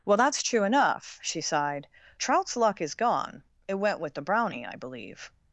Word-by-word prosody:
"Well, 205 0 +4
that's 275 +4 +4
true 230 -4 +2
enough," 275 +8 +2
she 165 - -3
sighed. 145 -2 -1 0.3
"Trout's 370 +2 +1
luck 220 -5 +2
is 155 -4 -4
gone; 235 +1 -1 0.2
it 195 - -4
went 200 +1 0
with 155 -4 -8
the 145 - -8
Brownie, 195 - -1
I - - -11
believe." 125 -6 -14
195 Hz, 185 wpm, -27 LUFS, 145-230 Hz, 0.3 s, Well